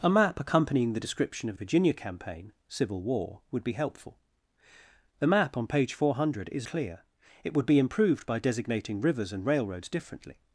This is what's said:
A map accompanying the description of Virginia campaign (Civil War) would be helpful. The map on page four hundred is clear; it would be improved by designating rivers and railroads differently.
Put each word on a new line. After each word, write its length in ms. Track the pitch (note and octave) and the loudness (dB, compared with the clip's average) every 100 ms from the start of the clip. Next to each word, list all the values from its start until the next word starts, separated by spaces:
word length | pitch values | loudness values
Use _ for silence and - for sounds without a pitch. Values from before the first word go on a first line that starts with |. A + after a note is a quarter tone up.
A 60 | F3 | 4
map 300 | G3+ G3 - | 4 4 0
accompanying 540 | C#3 D#3+ D#3 C#3 A#2 | 2 2 4 2 2
the 60 | A2 | 0
description 480 | A#2 - C#3 - A2+ | -4 -4 -4 -2 -8
of 100 | |
Virginia 400 | F#2+ G2 E3 F3+ | -6 2 4 4
campaign 600 | - G#2 F2+ - E2 G2+ _ _ | 0 -8 -10 -10 -12 -14 _ _
(Civil 340 | - G#2 F#2+ | -4 -4 -2
War) 380 | G2+ B2 F2 F2 _ | -4 -4 -4 -10 _
would 140 | B2+ | -6
be 80 | B2 | -4
helpful. 440 | A2 D3+ - - _ _ _ _ _ _ - - _ _ _ | -4 -6 -6 -20 _ _ _ _ _ _ -20 -20 _ _ _
The 80 | D3 | 2
map 300 | G3+ D3+ B2+ | 4 2 -2
on 100 | A2+ | -2
page 260 | C#3+ B2+ | 0 0
four 220 | - D3 | 0 0
hundred 340 | B2+ D#3 A2 F#2 | 2 -2 -2 -6
is 160 | C#3+ A2+ | -8 -6
clear; 380 | E3+ A2 E2 _ _ _ - | -6 -6 -10 _ _ _ -10
it 120 | E3+ | -2
would 100 | D3+ | 0
be 140 | C3+ C#3+ | 6 6
improved 480 | C3 - G#3+ C#3+ - | 6 4 4 2 0
by 120 | A2+ | 0
designating 640 | C3 A#2+ A2+ A2+ - G2+ | 0 0 -2 -2 -2 0
rivers 320 | C#3+ C3 G2 | 0 0 -4
and 140 | G2 G#2 | -4 0
railroads 420 | D3 G#2 F2+ - | 0 0 -6 -6
differently. 480 | F3 - D3 - - _ | -8 -8 -16 -16 -20 _